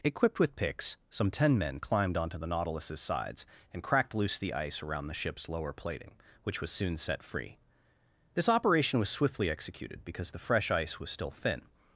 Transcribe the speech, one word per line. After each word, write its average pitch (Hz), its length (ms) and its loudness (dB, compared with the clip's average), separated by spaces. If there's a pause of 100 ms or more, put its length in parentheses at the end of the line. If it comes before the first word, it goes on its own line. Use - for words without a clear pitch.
Equipped - 360 2
with 170 160 4
picks, - 420 -2 (140)
some 101 180 4
ten 143 300 4
men 71 200 -2
climbed 95 380 2
onto 82 220 -2
the 80 80 -4
Nautilus's 82 520 -2
sides 57 460 -4 (260)
and - 120 -8
cracked 135 320 2
loose 104 240 2
the 87 140 -2
ice 73 280 -4
around 76 240 -4
the 78 80 -6
ship's - 340 -6
lower 80 260 -4
plating, - 420 -8 (280)
which - 160 -4
was - 120 -2
soon 90 260 0
set 78 240 0
free. - 380 -8 (760)
This 170 160 2
operation 185 500 4
was 104 100 2
swiftly 139 380 2
executed - 560 -4
because 85 280 -6
the - 80 -10
fresh 110 320 2
ice 82 280 0
was - 120 -4
still 69 200 -4
thin. 73 320 -4 (320)